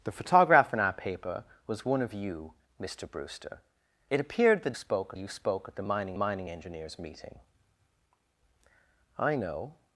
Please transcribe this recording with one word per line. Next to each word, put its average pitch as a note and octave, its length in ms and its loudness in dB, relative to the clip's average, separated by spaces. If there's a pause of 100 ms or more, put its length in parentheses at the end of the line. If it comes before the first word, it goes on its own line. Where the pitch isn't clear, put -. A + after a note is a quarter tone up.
"The A2 80 -6
photograph D#3+ 600 8
in A2+ 60 0
our F#2+ 140 4
paper F#2 500 -6 (240)
was A2 180 -6
one C3 160 0
of A2+ 100 -4
you, F2+ 440 -8 (240)
Mister - 260 -10
Brewster. - 560 -12 (480)
It C#3+ 100 2
appeared A3 440 4
the C#3+ 100 -2
spoke G2 400 -4
you F#2 160 -10
spoke - 400 -4
at - 80 -14
the G2 120 -6
mining G2 320 -4
mining G2 320 -2
engineers' E2 480 -10
meeting." - 440 -14 (1800)
"I D3 180 2
know. G2 400 -4 (200)